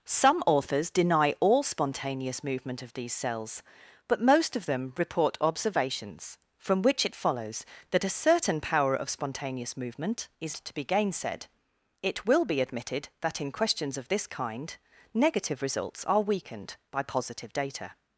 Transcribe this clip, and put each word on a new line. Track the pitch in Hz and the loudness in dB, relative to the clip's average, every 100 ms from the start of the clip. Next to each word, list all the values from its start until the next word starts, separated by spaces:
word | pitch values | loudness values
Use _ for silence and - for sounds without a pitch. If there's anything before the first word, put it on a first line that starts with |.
Some | - - 262 330 - | -6 4 6 6 4
authors | 143 - 143 170 | 4 2 -2 2
deny | - 175 160 147 - | 2 4 4 4 4
all | 185 254 | 4 4
spontaneous | 277 - 139 139 139 131 131 123 | 2 -2 -2 -2 -6 -4 -4 -4
movement | 143 131 131 127 | -4 -4 -6 -8
of | 120 | -10
these | 131 120 | -10 -8
cells; | - 127 117 110 - - - - - - | -4 -4 -4 -6 -12 -18 -20 -20 -20 -2
but | 233 | 2
most | 247 302 320 | 6 6 4
of | 233 | -4
them | 175 131 131 127 | -2 -2 -2 -4
report | 170 - 151 - | -2 2 2 2
observations | 156 160 220 175 135 - 104 82 - - _ _ | 0 0 -2 0 -2 -4 -8 -12 -16 -18 _ _
from | - 190 | 0 4
which | 214 277 | 4 2
it | - | -2
follows | - 175 123 110 113 - - _ | 0 0 0 -4 -10 -14 -20 _
that | 180 | 0
a | 190 | 0
certain | - 302 339 208 156 | 2 4 4 4 -2
power | - 156 135 | 2 2 4
of | 135 135 | 0 -2
spontaneous | - 139 135 135 131 120 | -4 -4 -4 -6 -6 -8
movement | - 123 117 170 233 - _ | -6 -8 -4 -4 -4 -8 _
is | 160 | -10
to | - - | -8 -10
be | - | -8
gainsaid. | 135 196 208 170 120 85 - _ _ _ _ _ | -2 0 0 -2 -6 -6 -12 _ _ _ _ _
It | 185 - - | -6 -4 2
will | 294 | 4
be | 262 143 | 4 0
admitted | 127 120 - 151 - _ | 0 -4 -6 -6 -8 _
that | 165 - | -4 -2
in | 143 | -6
questions | - 214 - 147 135 | -2 -2 0 -2 -6
of | 127 | -4
this | 208 - | -4 -4
kind, | - 120 113 160 - _ - _ | -6 -6 -6 -10 -14 _ -20 _
negative | 220 302 220 - 139 | 0 2 2 -4 -4
results | 135 - 92 - | -2 -2 -4 -6
are | - 202 | 2 2
weakened | 208 202 - 113 95 - _ | 2 -2 -4 -12 -12 -16 _
by | 135 | -6
positive | 139 131 - 120 110 | -2 -2 -2 -10 -6
data. | - 139 - 95 - _ | -4 -4 -6 -12 -14 _